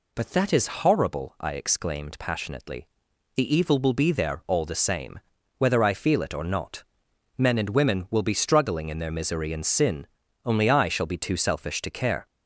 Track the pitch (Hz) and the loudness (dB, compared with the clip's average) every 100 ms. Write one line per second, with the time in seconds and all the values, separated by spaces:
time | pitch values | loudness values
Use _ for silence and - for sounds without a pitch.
0 | _ - 117 180 196 143 - - 170 208 | _ -6 -2 0 2 2 2 2 4 4
1 | 101 71 67 _ 78 71 - - 87 76 | 2 -2 -8 _ -6 -4 -2 -2 -2 -4
2 | 73 - - 80 - 69 - 64 - _ | -8 -8 -6 -6 -6 -10 -10 -12 -12 _
3 | _ _ _ - 123 151 175 139 135 123 | _ _ _ -4 0 2 2 2 2 2
4 | 156 147 78 71 - 90 78 82 - 87 | 2 2 -2 -4 -2 -2 0 -2 -2 -2
5 | 60 - _ _ _ _ 131 120 107 98 | -6 -14 _ _ _ _ 2 4 4 2
6 | 156 135 76 73 82 92 - - _ _ | 2 2 0 -4 -2 -4 -4 -16 _ _
7 | _ _ _ - 127 117 104 113 143 95 | _ _ _ 0 2 2 0 2 2 0
8 | 90 110 107 101 - 156 123 82 78 80 | 0 0 0 -2 4 2 2 -4 -4 -4
9 | 80 80 80 82 78 80 - - 143 73 | -4 -4 -2 -4 -2 -4 -4 0 0 0
10 | - _ _ _ 127 110 110 143 90 - | -10 _ _ _ -2 2 4 4 2 -2
11 | 82 90 - 90 - 78 - - - - | -4 -4 -2 -2 0 -2 -4 -6 -8 -4
12 | 123 76 - _ | -4 -4 -8 _